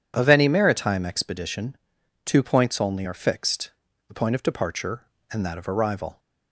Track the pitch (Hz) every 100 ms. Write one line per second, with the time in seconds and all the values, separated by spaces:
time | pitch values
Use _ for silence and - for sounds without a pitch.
0 | _ 117 127 147 143 175 202 117 107 95
1 | 90 - - 90 85 - 117 - _ _
2 | _ _ - 147 - 135 123 - 101 95
3 | 92 90 - - - - - _ _ _
4 | _ - 113 123 - - 87 - 92 113
5 | _ _ _ 110 92 85 87 101 107 98
6 | 80 - _ _ _